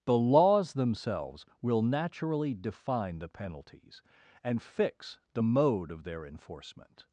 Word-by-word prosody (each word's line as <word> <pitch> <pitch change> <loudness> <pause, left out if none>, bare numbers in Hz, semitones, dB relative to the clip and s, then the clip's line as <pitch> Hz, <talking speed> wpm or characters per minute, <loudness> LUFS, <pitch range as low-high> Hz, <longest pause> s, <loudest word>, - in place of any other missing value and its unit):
The 125 -2 +4
laws 165 +10 +6
themselves 125 -6 -3 0.2
will 115 -2 +1
naturally 150 +1 -1
define 105 -2 -5
the 85 - -10
penalties, 85 -6 -15 0.4
and 120 -1 -1
fix - - -4 0.2
the 115 - 0
mode 115 - +3
of 80 -1 -13
their 80 -2 -9
enforcement. 75 +2 -17
120 Hz, 125 wpm, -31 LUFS, 90-140 Hz, 0.4 s, laws